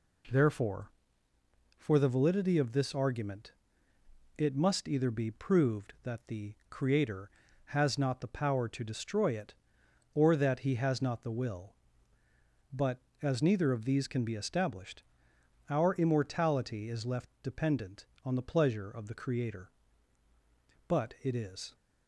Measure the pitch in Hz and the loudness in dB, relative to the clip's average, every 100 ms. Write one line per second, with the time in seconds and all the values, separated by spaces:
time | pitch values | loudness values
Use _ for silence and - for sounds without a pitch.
0 | _ _ - 127 147 - 113 95 107 _ | _ _ -2 2 2 2 -4 -4 -12 _
1 | _ _ _ _ _ _ _ _ - 151 | _ _ _ _ _ _ _ _ 2 4
2 | 139 127 147 196 185 170 123 131 135 135 | 4 4 4 2 2 2 2 0 -2 0
3 | 135 117 104 98 - _ _ _ _ _ | -2 -2 -6 -10 -16 _ _ _ _ _
4 | - - - - 151 135 180 190 - 139 | -20 -20 -20 -2 -2 2 2 0 -2 -2
5 | 127 113 110 - - 185 131 107 98 - | 0 -2 -6 -6 2 4 4 0 -10 -14
6 | 123 117 - 110 104 - _ - 135 143 | -10 -10 -10 -10 -10 -14 _ -4 2 2
7 | 127 95 101 _ _ _ - 143 147 131 | 2 -4 -12 _ _ _ -6 0 0 2
8 | 135 127 120 - 147 135 117 - 110 110 | 0 -2 -8 -4 0 0 -2 -6 -8 -8
9 | - 208 196 110 107 - _ _ _ _ | -4 0 0 0 -8 -20 _ _ _ _
10 | _ 147 156 156 139 127 135 120 135 127 | _ 4 4 6 2 2 -2 0 0 0
11 | 131 117 120 113 127 90 98 _ _ _ | -2 -2 -6 -4 -4 -6 -12 _ _ _
12 | _ _ _ _ _ _ _ 131 135 123 | _ _ _ _ _ _ _ 0 0 0
13 | _ _ 147 127 156 202 151 123 113 139 | _ _ -2 2 4 4 2 2 0 0
14 | 135 131 113 110 - 175 185 98 95 - | 0 -2 -2 -4 -4 -2 -2 -4 -16 -20
15 | _ _ _ _ _ _ - 147 175 180 | _ _ _ _ _ _ -4 2 2 4
16 | 165 151 139 - 165 139 117 107 110 117 | 4 4 2 0 0 0 -2 -8 -6 -6
17 | 117 123 - _ 139 - 160 139 98 101 | -4 -6 -6 _ -10 -2 0 0 -2 -14
18 | - _ 131 127 127 165 143 110 98 110 | -20 _ -4 -4 0 2 2 0 -8 -12
19 | 104 113 - 120 120 98 92 _ _ _ | -12 -8 -4 -2 -4 -8 -18 _ _ _
20 | _ _ _ _ _ _ _ _ _ 165 | _ _ _ _ _ _ _ _ _ -2
21 | 110 - 135 123 101 95 - _ _ _ | -2 -6 -4 -4 -6 -12 -16 _ _ _